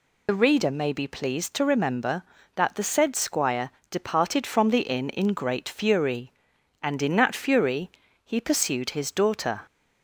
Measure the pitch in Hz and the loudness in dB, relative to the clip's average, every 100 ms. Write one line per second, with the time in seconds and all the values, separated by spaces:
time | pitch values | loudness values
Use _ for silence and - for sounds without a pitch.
0 | _ _ - 196 254 294 165 143 147 143 | _ _ -4 2 4 4 2 0 -4 -2
1 | 139 - 139 135 - - 277 262 147 123 | -6 -4 -4 -4 -6 -2 0 2 0 -2
2 | 120 170 - _ _ - 175 - 202 - | -2 -4 -8 _ _ -2 -2 -2 -2 2
3 | 302 247 - 160 135 123 127 _ _ 175 | 2 0 -4 0 0 0 -4 _ _ -8
4 | - 160 170 - - - 220 240 - 127 | -2 0 2 0 0 2 4 2 0 -2
5 | 135 - 202 196 127 127 - - 214 196 | -4 0 0 0 -2 -4 -6 -2 2 2
6 | 143 120 127 _ _ _ _ _ 151 143 | 2 -2 -8 _ _ _ _ _ -4 0
7 | 143 180 254 - - 269 143 135 180 _ | 2 4 2 0 0 2 2 -2 -8 _
8 | _ _ _ 226 - - - 123 127 151 | _ _ _ -4 0 -2 0 -2 -4 -4
9 | 139 - 208 214 123 107 - _ _ _ | -4 0 0 2 -4 -4 -10 _ _ _